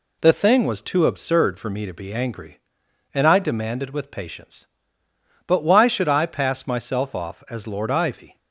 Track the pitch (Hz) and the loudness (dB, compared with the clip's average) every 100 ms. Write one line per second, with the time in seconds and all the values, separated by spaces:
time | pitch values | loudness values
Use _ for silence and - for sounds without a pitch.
0 | _ _ 160 160 208 262 156 107 - 185 | _ _ 2 4 4 4 2 -2 -2 2
1 | 151 104 - 170 113 90 110 101 101 85 | 2 0 0 2 2 -2 -6 -6 -6 -8
2 | 98 110 131 104 80 - _ _ _ _ | -8 -4 -4 -6 -16 -20 _ _ _ _
3 | _ 139 151 185 180 113 110 123 135 143 | _ 2 4 4 2 -2 -2 -4 -6 -8
4 | - - 87 - - - - _ _ _ | -8 -10 -10 -12 -16 -20 -20 _ _ _
5 | _ _ _ _ - 175 156 196 240 - | _ _ _ _ 0 0 6 6 4 2
6 | 156 143 170 - 135 127 - 123 - 127 | 0 2 0 -2 -2 -2 -4 -4 -2 -2
7 | 135 95 85 - - 117 107 101 110 147 | -2 -4 -8 -10 -10 -10 -6 -4 -2 0
8 | 165 - 80 _ _ | -2 -6 -18 _ _